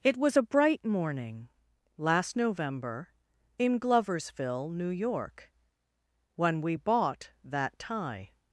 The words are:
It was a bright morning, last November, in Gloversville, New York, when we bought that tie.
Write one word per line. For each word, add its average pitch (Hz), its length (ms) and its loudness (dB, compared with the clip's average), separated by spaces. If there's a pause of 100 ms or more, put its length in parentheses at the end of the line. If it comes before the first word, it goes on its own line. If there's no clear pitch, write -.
It 254 140 4
was 277 180 2
a 277 80 8
bright 285 400 4
morning, 135 680 -4 (480)
last 165 360 2
November, 139 760 -4 (480)
in 247 200 2
Gloversville, 170 920 0
New 175 160 -4
York, 180 640 -6 (840)
when 165 260 0
we 165 120 0
bought 185 580 0 (120)
that 135 340 -4
tie. 131 520 -6 (240)